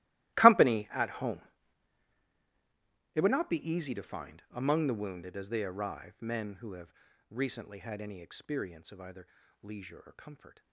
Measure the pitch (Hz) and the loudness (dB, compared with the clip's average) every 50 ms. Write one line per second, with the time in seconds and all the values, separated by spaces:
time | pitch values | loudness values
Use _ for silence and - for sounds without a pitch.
0 | _ _ _ _ _ _ _ - - 233 214 - 156 127 113 107 104 - - 131 | _ _ _ _ _ _ _ 10 10 10 12 12 6 6 6 0 -2 -6 -2 -2
1 | 120 110 - - 139 123 98 82 - - _ _ _ _ _ _ _ _ _ _ | -2 -2 -2 -4 -4 -4 -4 -6 -10 -20 _ _ _ _ _ _ _ _ _ _
2 | _ _ _ _ _ _ _ _ _ _ _ _ _ _ _ _ _ _ _ _ | _ _ _ _ _ _ _ _ _ _ _ _ _ _ _ _ _ _ _ _
3 | _ _ _ 156 165 202 247 294 349 - 180 147 143 165 165 175 156 143 117 98 | _ _ _ 2 4 4 4 2 2 0 -2 -2 0 -2 -2 -2 -2 -4 -4 -6
4 | 90 - - 82 73 73 78 - - _ - 123 131 143 151 165 160 139 120 104 | -6 -8 -8 -8 -8 -10 -14 -20 -20 _ -6 -2 2 2 2 4 2 0 0 -2
5 | 104 98 92 90 85 92 90 98 98 101 113 110 101 95 92 101 104 98 82 71 | -4 -6 -6 -8 -10 -8 -8 -8 -6 -4 -4 -2 -2 -4 -4 -4 -4 -4 -6 -8
6 | 71 92 - _ 117 113 117 113 107 104 98 87 117 107 95 87 85 - _ _ | -12 -18 -14 _ -6 -4 -4 -4 -4 -6 -10 -10 -10 -10 -10 -10 -12 -14 _ _
7 | _ _ _ _ _ _ 104 120 135 127 - 117 90 - 101 98 87 113 107 101 | _ _ _ _ _ _ -4 -4 -4 -4 -4 -8 -10 -12 -14 -12 -8 -8 -8 -8
8 | 104 104 101 90 85 - - - - - 147 135 107 90 85 78 - - 104 90 | -8 -10 -10 -12 -12 -12 -12 -12 -8 -6 -4 -4 -4 -6 -8 -14 -16 -16 -16 -14
9 | 92 92 92 92 90 _ _ - - _ _ _ - 104 107 104 95 90 87 78 | -14 -14 -14 -14 -18 _ _ -20 -20 _ _ _ -12 -10 -10 -10 -10 -12 -16 -16
10 | - 73 - - - 151 147 - - 64 - - _ _ | -18 -18 -20 -16 -16 -16 -16 -16 -20 -20 -20 -20 _ _